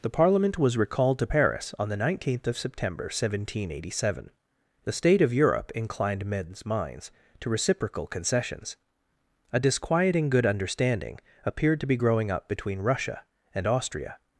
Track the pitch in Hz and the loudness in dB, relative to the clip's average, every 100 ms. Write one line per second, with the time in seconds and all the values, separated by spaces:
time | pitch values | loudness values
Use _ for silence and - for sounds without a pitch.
0 | 117 - 170 196 202 185 135 120 107 - | -4 4 4 6 2 2 2 4 0 2
1 | 131 135 113 151 107 60 - - 104 101 | 2 2 0 2 2 0 -10 -6 -4 -2
2 | 113 - - 123 - 120 131 - 101 82 | -2 -2 -2 -2 -4 -4 -8 -4 -6 -4
3 | - - 113 101 104 110 95 73 80 - | -8 -4 -2 -2 -4 -6 -6 -6 -8 -2
4 | 110 78 50 _ _ _ _ _ - - | -2 -2 -10 _ _ _ _ _ -8 0
5 | 165 196 139 120 147 60 - - 110 - | 4 6 4 4 4 2 -2 -8 -6 -2
6 | 101 98 101 101 85 92 104 110 76 62 | -2 -2 -2 -4 -6 -10 -4 -4 -4 -10
7 | - _ _ _ 113 110 - 185 107 - | -18 _ _ _ -4 0 0 0 -2 -4
8 | 78 - - 123 - - - - _ _ | -6 -6 0 0 -2 -10 -12 -16 _ _
9 | _ _ _ _ _ 120 135 - - 165 | _ _ _ _ _ 0 2 0 0 2
10 | 185 170 147 127 117 101 95 - 127 113 | 4 2 4 4 4 0 -4 0 0 0
11 | 57 - _ _ - - 151 156 135 123 | -4 -12 _ _ -6 0 0 2 0 2
12 | 120 113 104 92 - 101 104 95 101 131 | 4 4 2 -2 -4 -6 -4 -2 0 0
13 | - - _ _ _ 98 95 123 - 76 | -2 -8 _ _ _ -2 2 0 -2 -8
14 | 64 - _ | -10 -14 _